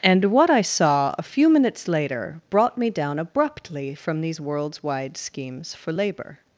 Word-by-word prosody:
And 190 +1 +6
what 275 +11 +5
I 280 -8 +6
saw 145 -7 +2
a - - -5
few 290 +3 +3
minutes 280 -12 +3
later 150 -2 -3
brought 225 +5 +3
me 235 -2 0
down 150 -7 -3
abruptly 165 - -3
from 155 +2 -5
these 160 0 -5
worlds 145 +1 -6
wide 135 -2 -5
schemes 135 +3 -9
for 160 - -7
labor. 195 +3 -5
165 Hz, 175 wpm, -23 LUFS, 145-215 Hz, -, And